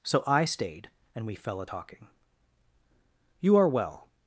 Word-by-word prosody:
So 135 - +1
I 140 +3 +4
stayed, 160 0 -5 0.2
and 115 -2 -9
we 105 - -8
fell 100 -1 -8
a 95 - -8
talking. - - -13 1.3
'You 200 +3 +5
are 195 -3 +7
well 130 -5 -3
140 Hz, 155 wpm, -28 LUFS, 110-165 Hz, 1.3 s, are